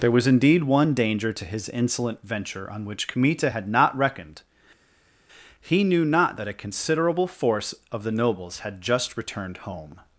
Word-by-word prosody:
There 120 - +4
was 120 +1 +4
indeed 135 +6 +6
one 145 +1 +3
danger 110 -2 0
to 100 - -9
his 105 +1 -7
insolent 120 -1 -2
venture 95 -3 -7
on 105 +1 -9
which 105 -1 -5
Kmita 145 +3 +1
had 110 -5 -6
not 120 +4 +4
reckoned; 95 - -2 1.2
he 175 +5 +2
knew 175 -4 +3
not 160 +4 +3
that 105 -1 -8
a 105 - -5
considerable 160 - -1
force 115 - -2 0.2
of 115 -2 -8
the 110 - -3
nobles 105 -7 -2
had 100 -3 -10
just 125 +4 -1
returned 95 -5 -8
home. 80 -7 -13
115 Hz, 170 wpm, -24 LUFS, 105-135 Hz, 1.2 s, indeed